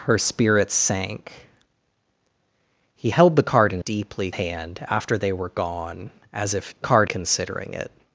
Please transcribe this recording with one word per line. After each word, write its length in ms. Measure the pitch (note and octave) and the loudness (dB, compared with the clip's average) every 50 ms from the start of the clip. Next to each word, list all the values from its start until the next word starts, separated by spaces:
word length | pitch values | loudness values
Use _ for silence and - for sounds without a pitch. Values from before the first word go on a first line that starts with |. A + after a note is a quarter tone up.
| - | 2
Her 120 | - A2+ | 2 2
spirits 560 | G2+ - - - - A#2+ G#2+ G#2+ G#2 G2 - - | 2 2 -2 0 2 4 4 6 4 2 2 0
sank. 760 | - - - G2+ F#2+ F#2+ G2 G#2+ - _ - - - - _ _ _ _ _ _ _ _ _ _ _ _ _ _ _ _ _ _ _ _ _ _ _ _ _ _ _ _ _ _ | 0 0 0 0 -2 -2 -6 -8 -12 _ -18 -20 -20 -20 _ _ _ _ _ _ _ _ _ _ _ _ _ _ _ _ _ _ _ _ _ _ _ _ _ _ _ _ _ _
He 140 | _ - A#2 | _ -4 0
held 280 | G2 D#3 E3+ F3+ D#3+ | 6 6 6 6 6
the 60 | D3 - | 4 2
card 300 | - - B2 G#2+ G2+ G2 | 4 4 4 4 4 2
in 80 | F2+ - | -4 -4
deeply 460 | - G#2+ G#2 G#2 _ - - G2 F#2 | -4 -4 -4 -4 _ -6 -6 -6 -4
hand 540 | - - F#2+ E2+ E2+ E2+ D#2+ E2+ F2 - - - | -4 -4 -6 -4 -6 -8 -10 -12 -12 -12 -6 -2
after 280 | G#2+ G#2+ - - A#2+ | -2 -2 0 -2 -2
they 140 | G2+ G2+ G2 | 0 0 -2
were 180 | F#2+ F2+ F2+ F2 | -2 -2 -6 -6
gone, 600 | _ G2+ F2+ E2+ E2+ E2+ E2+ E2+ E2+ F2+ G2 - _ _ _ _ | _ -4 -4 -4 -4 -6 -8 -8 -10 -12 -14 -16 _ _ _ _
as 220 | - G#2 G#2 G2+ G2+ | -6 -6 -4 -2 -2
if 200 | F#2+ - - - _ | -4 -6 -8 -14 _
card 300 | - - C3 A2 G#2 | 0 4 4 6 6
considering 680 | - - G2 F2 - - - F2+ - F#2+ - - - | 4 0 -6 -2 -2 -2 -2 -2 -6 -6 -10 -10 -8
it. 180 | - - - - _ _ _ _ | -8 -8 -10 -10 _ _ _ _